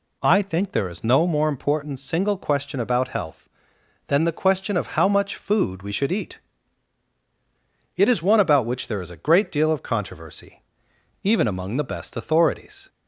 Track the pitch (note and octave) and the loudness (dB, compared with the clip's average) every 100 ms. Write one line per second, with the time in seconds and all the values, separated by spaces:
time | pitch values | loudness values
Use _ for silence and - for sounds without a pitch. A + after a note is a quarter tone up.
0 | _ _ C3+ F#3 F#3+ E3 G3 - F#2+ E2+ | _ _ 2 2 2 -2 0 -2 -2 -4
1 | A2+ C3+ F3 D3+ D3+ C#3 - D3+ D3+ C3+ | 2 2 2 0 0 0 0 0 -2 -8
2 | - E3 G3+ G3 - C#3+ - C3+ A2 B2 | -4 -2 -2 -2 0 -2 -2 -6 0 0
3 | C3 A2+ E2 - _ _ _ _ _ _ | 0 -4 -6 -10 _ _ _ _ _ _
4 | - C#3+ E3 D#3+ F#3 F#3 - F#3+ A#2+ - | -2 0 0 2 0 0 -2 -4 -2 0
5 | F#3+ G3+ G3 - - A3 G#2 F#2 G2+ - | 2 2 -2 -10 -2 0 0 -2 -6 -2
6 | C#3 - - - _ _ _ _ _ _ | -2 -2 -6 -14 _ _ _ _ _ _
7 | _ _ _ _ _ _ _ _ _ - | _ _ _ _ _ _ _ _ _ 0
8 | G#3+ A3 F3 A3 F#3 C#3+ A#2 B2 - G#2 | 2 2 2 4 4 4 2 -4 -2 -4
9 | F2 F2 - F3 G#3 D3 D#3 D#3 - A2+ | -4 -6 2 2 2 0 0 0 0 -2
10 | G2 D#2+ D#2+ - F2 - _ _ _ _ | -2 -10 -12 -14 -16 -20 _ _ _ _
11 | _ _ G3 A3 A#2+ F#2 F#2 B2 C3+ F2 | _ _ 0 2 2 0 -2 -4 -4 -6
12 | - - - D#3+ D#3+ D#2+ - - - _ | -6 -8 0 2 2 0 -12 -18 -20 _